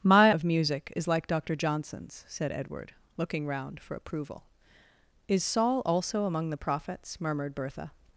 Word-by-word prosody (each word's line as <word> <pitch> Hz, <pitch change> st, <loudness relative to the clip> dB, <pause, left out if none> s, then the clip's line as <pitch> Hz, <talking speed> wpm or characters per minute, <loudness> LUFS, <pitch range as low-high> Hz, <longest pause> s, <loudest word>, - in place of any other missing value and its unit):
"My 210 Hz, +3 st, +11 dB
of 165 Hz, -2 st, -1 dB
music 155 Hz, -4 st, +1 dB
is -, -, -2 dB
like 165 Hz, -2 st, +1 dB
Doctor 160 Hz, -1 st, -1 dB
Johnson's," 150 Hz, -1 st, -4 dB
said -, -, -3 dB
Edward, -, -, -8 dB, 0.2 s
looking 165 Hz, -2 st, -3 dB
round 140 Hz, -2 st, -5 dB
for -, -, -9 dB
approval. 150 Hz, -3 st, -8 dB, 0.8 s
"Is 195 Hz, -3 st, +3 dB
Saul 240 Hz, +7 st, +3 dB
also 185 Hz, +5 st, +1 dB
among 160 Hz, -3 st, -1 dB
the 150 Hz, -, -3 dB
prophets?" 150 Hz, +7 st, -5 dB
murmured 145 Hz, -3 st, -3 dB
Bertha. 135 Hz, -1 st, -7 dB
160 Hz, 155 wpm, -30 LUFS, 150-180 Hz, 0.8 s, My